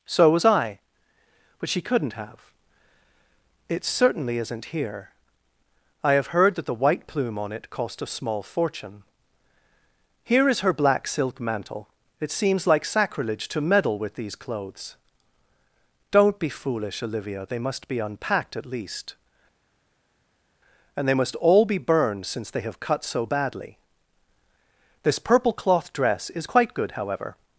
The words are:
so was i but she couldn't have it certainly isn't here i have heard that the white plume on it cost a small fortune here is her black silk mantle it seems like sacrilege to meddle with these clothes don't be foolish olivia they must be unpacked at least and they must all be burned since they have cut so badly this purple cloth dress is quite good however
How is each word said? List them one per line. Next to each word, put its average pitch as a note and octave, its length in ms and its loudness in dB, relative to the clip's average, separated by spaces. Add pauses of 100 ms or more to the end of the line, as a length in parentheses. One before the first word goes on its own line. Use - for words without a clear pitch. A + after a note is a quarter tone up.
so - 240 6
was E3 160 2
i C3+ 340 4 (800)
but E3 100 -6
she - 120 -2
couldn't E3 320 0
have G#2 240 -12 (1300)
it B2 160 -4
certainly C#3+ 520 0
isn't A2+ 280 -6
here G#2+ 440 -6 (960)
i C#3+ 100 4
have C#3 140 2
heard F3+ 280 4
that D3 100 -6
the C#3 80 -2
white C3+ 340 2
plume A#2+ 300 -4
on G#2 140 -4
it A2+ 180 -10
cost - 320 -6
a C3+ 60 -6
small A2 340 -4
fortune G#2 600 -6 (1200)
here C4+ 260 4
is B3 120 0
her F#3+ 120 2
black C3+ 340 2
silk C3 320 -4
mantle A2 480 -6 (320)
it D3+ 120 -6
seems F#3+ 360 0
like D#3 180 4
sacrilege C3 640 -4
to D#3 120 -4
meddle D3+ 380 2
with G2+ 160 -6
these G#2+ 200 -8
clothes - 640 -10 (1120)
don't G3+ 300 6
be D3+ 100 -2
foolish A2 520 -6
olivia G#2 440 -6
they A#2+ 140 -6
must B2+ 280 -6
be B2+ 120 -4
unpacked G#2+ 560 -2
at A#2 100 -8
least A#2+ 500 -10 (1800)
and C#3 120 0
they C3+ 60 4
must C3 220 0
all F#3 280 6
be G3 140 -2
burned B2+ 480 0
since - 240 -8
they C3 100 -4
have G#2+ 200 -8
cut - 240 -2
so A#2 220 -2
badly A#2 540 -4 (1200)
this D3 160 0
purple - 340 2
cloth F3+ 400 0
dress A2+ 380 0
is D#3+ 160 -8
quite A#3+ 300 2
good G#2 180 -4
however G2+ 440 -6 (220)